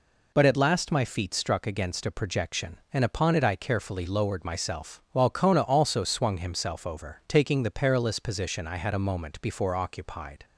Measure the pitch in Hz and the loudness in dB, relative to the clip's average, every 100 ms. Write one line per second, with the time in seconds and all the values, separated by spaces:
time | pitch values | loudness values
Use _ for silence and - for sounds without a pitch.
0 | _ _ _ 147 139 127 139 175 - 151 | _ _ _ 6 6 6 4 4 2 0
1 | 120 - 95 - - 101 - 98 92 - | 0 -2 -4 -4 0 0 0 -2 -4 -4
2 | 107 - 90 107 85 - 82 - _ 143 | -6 -4 -2 -2 -2 -6 -8 -14 _ 0
3 | 120 - 156 165 120 95 - 110 - 92 | 0 2 2 4 2 0 -2 -2 -2 -6
4 | 87 101 101 95 85 82 - 80 - - | -2 0 0 -2 -6 -6 -4 -6 -10 -18
5 | _ 131 127 - 185 175 120 139 147 - | _ 2 2 4 4 4 4 2 4 0
6 | 90 - 113 92 92 87 90 80 90 78 | -2 0 0 -2 -4 -4 -6 -6 -8 -8
7 | 76 - - 156 139 139 110 - 135 131 | -12 -16 2 2 4 0 0 0 2 2
8 | 120 - - 98 90 - 80 87 95 98 | 0 -2 -6 -4 -4 -4 -6 -4 -2 0
9 | 98 90 78 - - - 98 90 90 - | 0 -2 -6 -6 -8 -2 -2 0 -4 -8
10 | - - 71 71 - | -12 -12 -12 -16 -20